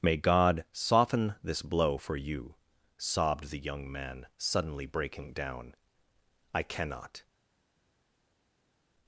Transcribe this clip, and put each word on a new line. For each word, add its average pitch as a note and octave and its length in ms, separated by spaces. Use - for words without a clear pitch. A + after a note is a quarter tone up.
May E2 140
God F2 540
soften A#2 720
this E2 180
blow D#2 360
for D2 200
you!" C#2 400
sobbed D2+ 520
the D2 100
young C#2 320
man, C2+ 360
suddenly D2+ 480
breaking C#2+ 480
down; B1+ 420
"I D#2+ 100
cannot!" - 600